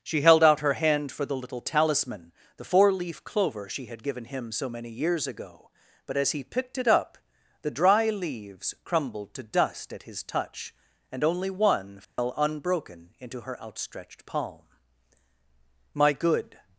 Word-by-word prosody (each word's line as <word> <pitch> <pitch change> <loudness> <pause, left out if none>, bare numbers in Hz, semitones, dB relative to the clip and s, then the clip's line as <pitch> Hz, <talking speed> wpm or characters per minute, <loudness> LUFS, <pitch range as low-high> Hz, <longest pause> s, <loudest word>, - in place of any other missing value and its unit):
She 155 -3 -1
held 165 +1 +9
out 155 -1 +8
her 145 -1 +3
hand 150 -2 +1
for 145 - -3
the 140 - -3
little 125 -1 -7
talisman, 135 - +1 0.3
the - - -11
four 195 +2 +6
leaf 175 -3 -5
clover 110 - -1
she 130 +5 -6
had 115 -1 -12
given 125 -4 -5
him 125 -3 -7
so 130 +4 -2
many 120 0 -9
years 155 +6 -1
ago, - - -11 0.4
but - - -6
as 140 0 +3
he 145 -3 -5
picked 255 - -5
it 250 -2 -1
up, 220 - +4 0.4
the 150 - -2
dry 200 +9 +5
leaves 120 - -5
crumbled 125 - -2
to 130 - -8
dust 110 - -1
at - - -11
his - - -8
touch, - - -5 0.4
and 130 - -4
only 180 +4 +1
one 140 - +1
fell 120 +5 -4
unbroken 150 - -2
into 125 -1 -10
her 130 -1 -8
outstretched 110 -1 -9
palm. - - -6 1.3
"My 145 0 +5
good 165 +3 -1
145 Hz, 170 wpm, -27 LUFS, 120-170 Hz, 1.3 s, held